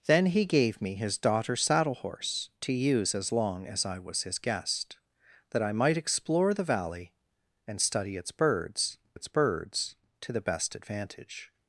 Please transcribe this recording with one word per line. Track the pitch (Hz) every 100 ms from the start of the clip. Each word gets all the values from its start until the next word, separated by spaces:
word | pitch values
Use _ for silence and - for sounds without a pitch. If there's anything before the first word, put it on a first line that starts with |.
| -
Then | 160 185
he | 190
gave | 196 151 117 -
me | 98
his | 98 107 -
daughter's | 117 110 - 120
saddle | - 156 156
horse | 123 - - - - - _
to | -
use | 127 135 127 95
as | 101 92
long | 113 107 90 92
as | -
I | 98 92
was | 90 85
his | - -
guest, | 123 101 - - - - _ _ _ - _
that | 117
I | 107
might | 107 139 165
explore | - - - 160 190
the | 202
valley | 170 110 85 87 87 _ _ _ _ _ -
and | 101
study | - 107 98 95
its | -
birds | - 156 98 - - - - _
its | - -
birds | 151 139 87 - - - - _ _
to | -
the | 113
best | 98 82 - 110
advantage. | - 104 104 - - - - _